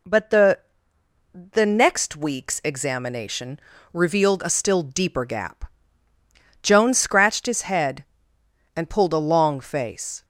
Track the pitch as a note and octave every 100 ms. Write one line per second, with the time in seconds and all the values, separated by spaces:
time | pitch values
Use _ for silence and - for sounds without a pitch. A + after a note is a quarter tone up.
0 | F#3 G#3+ G#3+ G#3+ G3 - _ _ _ _
1 | _ _ _ F#3 F3+ - G#3+ G#3 D#4 -
2 | - D3+ D3+ C3 - - D3+ C3+ C#3 B2+
3 | B2 B2 G#2 - B2 D3 _ - _ E3+
4 | E3+ G3+ G3 F#3+ E3+ - - F#3 C#3+ D#3
5 | F#3 C3+ B2 A2+ F2+ - - _ _ _
6 | _ _ _ _ _ _ - G#3 A#3 B3+
7 | - G3+ G#3 - - A3+ - F#3 C#3+ C3+
8 | - _ _ _ _ _ _ - E3 G#3+
9 | F3+ D#3 D3+ E3 D#3 C#3 - D3 A#2 F2+
10 | - -